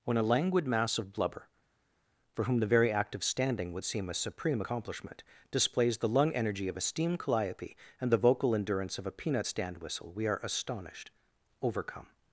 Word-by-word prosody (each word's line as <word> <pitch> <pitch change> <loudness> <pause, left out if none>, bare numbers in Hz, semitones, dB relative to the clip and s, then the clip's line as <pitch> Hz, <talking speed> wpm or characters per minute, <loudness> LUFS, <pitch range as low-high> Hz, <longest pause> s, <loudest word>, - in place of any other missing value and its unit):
When 120 -1 +1
a 115 - +3
languid 165 +10 +3
mass 115 -3 +2
of 100 -4 -6
blubber, - - -3 0.9
for - - -1
whom 125 -2 +2
the 110 +1 0
very 115 -1 +7
act 105 0 -1
of - - -7
standing 120 -10 0
would 95 - -7
seem 100 -5 -3
a 85 - -6
supreme 125 - -1
accomplishment, 115 +3 -7 0.3
displays 120 -2 +3
the 115 - +1
lung 140 +7 +4
energy 105 -5 -1
of 95 - -4
a 95 - -8
steam 165 - 0
calliope 105 - -2 0.2
and 125 -1 -1
the 115 - +7
vocal 125 +1 +4
endurance 100 -3 -1
of - - -8
a - - -5
peanut - - -2
stand 90 -1 -4
whistle 85 0 -7
we 110 +5 -4
are 105 -3 0
astonished, - - -5 0.5
overcome. - - -4
115 Hz, 190 wpm, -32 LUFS, 100-125 Hz, 0.9 s, very